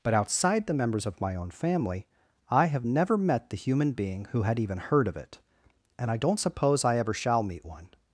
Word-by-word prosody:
But 115 - +1
outside 180 - +2
the 170 - -1
members 115 -7 -1
of 105 -4 -7
my 95 -1 -2
own 90 0 -8
family 160 - -2 0.4
I 165 - +6
have 140 -7 -2
never 160 - +2
met 170 - 0
the 105 - -7
human 140 +6 +1
being 100 -3 -5
who 120 -3 0
had 115 +3 0
even 95 -4 -3
heard 140 +6 +2
of 95 - -5
it, - - -14 0.6
and 120 -1 -3
I 115 - 0
don't 185 - +1
suppose 145 -8 +2
I 120 -1 +4
ever 110 -2 0
shall 115 +2 +1
meet 90 -3 -8
one. 80 +2 -16
115 Hz, 220 wpm, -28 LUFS, 100-145 Hz, 0.6 s, I